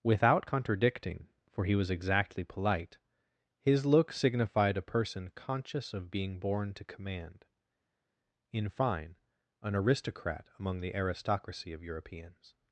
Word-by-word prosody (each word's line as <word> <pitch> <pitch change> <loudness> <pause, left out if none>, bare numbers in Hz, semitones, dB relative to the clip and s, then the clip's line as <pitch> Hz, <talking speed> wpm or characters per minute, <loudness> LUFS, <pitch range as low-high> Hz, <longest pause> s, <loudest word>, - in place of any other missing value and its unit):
Without 115 0 +6
contradicting, 120 -3 0 0.2
for - - -2
he 100 - +4
was 95 -2 +1
exactly 95 0 +1
polite, 95 -3 -1 0.6
his 140 +1 +4
look 155 +3 +7
signified 110 -6 +3
a - - 0
person 95 -2 -2
conscious 135 -1 -5
of 90 -3 -7
being 95 -1 -4
born 100 +1 -2
to - - -13
command: 95 -3 -10 1.1
in 110 -2 -2
fine, 90 -8 -1 0.5
an 105 -1 -3
aristocrat 125 +8 0
among 95 -2 -4
the 90 0 -6
'aristocracy 95 -3 -2
of 80 0 -11
Europeans.' 85 0 -12
100 Hz, 125 wpm, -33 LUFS, 90-115 Hz, 1.1 s, look